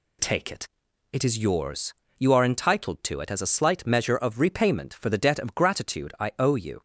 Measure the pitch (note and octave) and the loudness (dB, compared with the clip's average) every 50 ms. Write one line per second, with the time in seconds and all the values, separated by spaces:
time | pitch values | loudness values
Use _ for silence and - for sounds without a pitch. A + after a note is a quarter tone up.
0 | _ _ _ _ - - G#2+ F2+ - - F2 - - - _ _ _ _ _ _ | _ _ _ _ -2 -2 -2 -4 -4 -8 -12 -12 -14 -16 _ _ _ _ _ _
1 | _ _ - C3+ C3+ B2+ A2 A2 G#2+ G#2 F#2 E2 C#2+ C#2 C#2+ - - - - _ | _ _ -4 -2 0 0 -2 0 0 0 0 0 -2 -4 -8 -8 -10 -12 -14 _
2 | _ _ _ _ C3 C3 C3 B2+ B2+ B2 B2+ - - F3 G3 G#3+ - - E2 - | _ _ _ _ 4 6 6 6 6 4 0 0 2 0 0 0 -2 -6 -8 -6
3 | - - D#2+ C#2 D2 F#2 G2+ F#2+ G2 F2+ - - D3+ D#3+ F#3 - - A#2 A#2 A#2+ | -6 -6 -6 -6 -6 -6 -6 -4 -4 -4 -2 0 2 0 0 0 0 0 0 2
4 | A2+ - A#2+ C3 B2 B2 A2 A#2 D3+ F#3 - - - G3+ E3+ D#2 C#2 C2 - - | 2 2 0 0 0 -4 0 0 0 0 2 2 2 2 2 0 -4 -10 -16 -6
5 | - A2 G#2 G2+ - C#3 D3 - - G2+ - - E3+ F#3 G3+ - B2+ - - D#2 | -2 -2 0 4 2 2 2 2 -4 -6 0 2 2 2 2 -2 -6 -6 -6 -8
6 | C#2+ D2+ - _ G#2 G#2+ _ - C3 C#3+ D3 A#2+ E2+ D2 A#1+ - | -8 -10 -6 _ -6 -6 _ 2 2 2 2 0 -4 -8 -10 -10